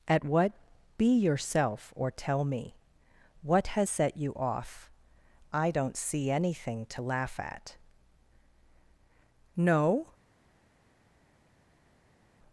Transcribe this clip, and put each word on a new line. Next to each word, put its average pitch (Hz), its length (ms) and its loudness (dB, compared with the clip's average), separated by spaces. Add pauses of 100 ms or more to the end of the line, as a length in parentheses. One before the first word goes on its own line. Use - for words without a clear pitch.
"At 156 180 4
what 160 300 2 (440)
be 233 160 4
yourself 151 800 0
or 131 160 -2
tell 143 340 -2
me 135 300 -6 (680)
what 170 260 2
has 202 220 0
set 160 320 -2
you 143 180 -4
off 123 560 -6 (640)
I 156 180 0
don't 139 260 -2
see 139 360 -2
anything 139 540 -2
to - 160 -10
laugh 127 360 -4
at" - 380 -2 (1800)
"No?" 175 520 2 (2500)